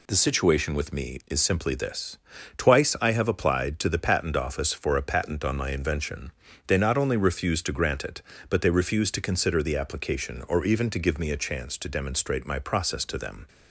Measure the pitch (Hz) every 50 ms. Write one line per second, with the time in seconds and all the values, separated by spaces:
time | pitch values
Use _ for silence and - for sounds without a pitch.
0 | _ - 107 92 - 147 135 - - 87 78 73 - - 76 73 71 - - 71
1 | 67 62 64 65 - _ - 76 - - 95 82 - 82 - - 53 - - -
2 | - - - _ _ - - - - - - - - 131 123 135 151 - - -
3 | 113 117 110 117 107 117 104 - - 71 67 65 64 71 78 - - 90 80 78
4 | - 113 98 - - 82 73 71 65 71 - - 71 - - - - 78 71 69
5 | 67 - - 90 - - 76 73 73 71 69 69 67 67 69 69 69 78 73 76
6 | - - - - - 67 - _ _ - - - _ - 95 92 104 107 123 139
7 | 139 135 123 110 98 92 85 - - 87 82 80 - - 73 85 85 76 71 69
8 | - - - - _ - - - - - 95 90 - 90 85 90 87 - 110 107
9 | 107 - - - - - 92 - - 90 82 82 73 80 76 69 71 - - 69
10 | - - 71 65 - - 58 62 - - 82 87 - 98 110 107 120 113 101 92
11 | 82 87 80 80 82 76 73 73 - - 76 65 60 - - - - 73 71 76
12 | 69 69 65 - - - 69 65 64 67 71 65 - - - 98 87 - - -
13 | - - - 65 53 50 50 52 53 - - _ - -